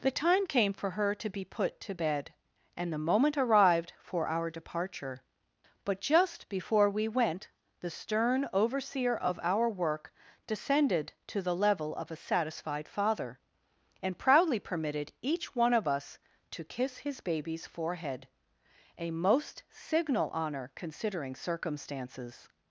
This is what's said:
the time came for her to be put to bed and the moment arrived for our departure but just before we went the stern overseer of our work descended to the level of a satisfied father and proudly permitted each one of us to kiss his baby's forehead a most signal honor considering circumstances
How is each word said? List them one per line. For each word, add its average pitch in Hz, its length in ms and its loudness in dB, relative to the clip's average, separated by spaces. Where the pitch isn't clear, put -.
the 262 100 0
time 359 360 2
came 208 260 2
for 196 180 -4
her 202 220 -2
to 208 160 -6
be 190 160 -6
put - 360 -4
to - 120 -8
bed 151 400 -2
and 175 160 -2
the 156 160 -2
moment 254 300 4
arrived 202 640 6
for - 260 -2
our 165 220 -2
departure 160 720 -6
but 196 160 -2
just - 480 2
before 202 400 2
we 214 180 -2
went 214 420 -2
the 175 100 -4
stern 247 600 0
overseer 247 640 0
of 180 280 -2
our 214 260 2
work 170 420 -2
descended 220 680 2
to 196 160 -2
the 175 120 0
level 175 400 2
of - 140 -6
a 165 60 -6
satisfied 151 720 -2
father 202 500 -2
and 185 160 -4
proudly 294 400 6
permitted 151 540 -4
each 320 340 -4
one 240 180 4
of 214 140 2
us 139 300 -2
to - 140 -10
kiss 262 340 -4
his - 240 -8
baby's 160 460 -4
forehead 160 600 -6
a 170 140 -4
most 185 580 2
signal 294 640 0
honor 147 400 -4
considering 160 640 -6
circumstances 143 1120 -6